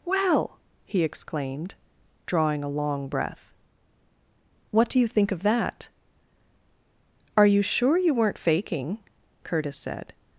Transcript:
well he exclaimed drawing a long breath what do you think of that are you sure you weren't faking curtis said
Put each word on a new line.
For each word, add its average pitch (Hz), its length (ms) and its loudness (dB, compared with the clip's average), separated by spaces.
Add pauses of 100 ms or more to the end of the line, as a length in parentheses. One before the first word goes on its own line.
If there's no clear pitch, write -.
well 370 540 0 (240)
he 180 200 0
exclaimed 147 720 -6 (500)
drawing 151 380 0
a 143 60 -4
long 143 380 -2
breath - 460 -6 (1160)
what 226 200 2
do 262 100 2
you 240 80 4
think 202 240 0
of 175 120 -6
that 208 460 -2 (1500)
are 208 100 8
you 202 140 4
sure 262 360 2
you 359 160 2
weren't 220 240 0
faking 160 640 -2 (440)
curtis 156 340 -4
said - 380 -10 (240)